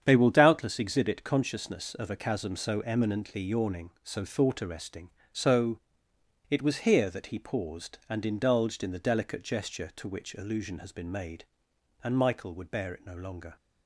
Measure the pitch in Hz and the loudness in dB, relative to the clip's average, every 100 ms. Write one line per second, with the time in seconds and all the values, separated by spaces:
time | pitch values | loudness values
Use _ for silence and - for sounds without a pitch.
0 | - 131 120 156 151 156 113 - 107 139 | 8 8 8 10 8 8 -2 -4 0 0
1 | 113 - - 135 123 110 - 82 - - | 0 -2 0 0 0 -6 -8 -10 -10 -8
2 | 107 101 - 107 104 95 - 107 117 117 | -8 -4 -4 -2 -4 -4 -2 -4 0 2
3 | 113 101 104 104 95 117 110 87 85 _ | 2 0 -4 -6 -2 -2 -2 -4 -10 _
4 | - - 101 - 135 - 95 82 - - | -10 -8 -6 2 2 2 -6 -8 -12 -14
5 | 87 _ _ - 139 123 117 110 _ _ | -18 _ _ -2 4 4 2 -4 _ _
6 | _ _ _ _ _ 143 143 143 226 185 | _ _ _ _ _ 0 0 0 4 4
7 | 98 95 - 113 - 127 82 82 - - | 4 -6 -8 -10 -4 -4 -4 -8 -12 -18
8 | _ 107 107 104 127 120 113 - 95 90 | _ -4 -4 0 2 2 2 -2 -6 -2
9 | 123 113 - 107 - 113 - - 82 - | 0 0 -2 -8 -4 -6 -4 -10 -10 -10
10 | 101 95 - 90 101 110 95 85 92 - | -8 -8 -10 -12 -6 -4 -4 -10 -10 -10
11 | 87 98 85 82 - _ _ _ _ _ | -8 -6 -8 -12 -18 _ _ _ _ _
12 | 120 131 127 117 101 85 87 110 95 90 | -2 2 2 0 -8 -10 -6 -6 -4 -8
13 | - 87 95 90 82 - _ _ | -12 -12 -10 -12 -14 -18 _ _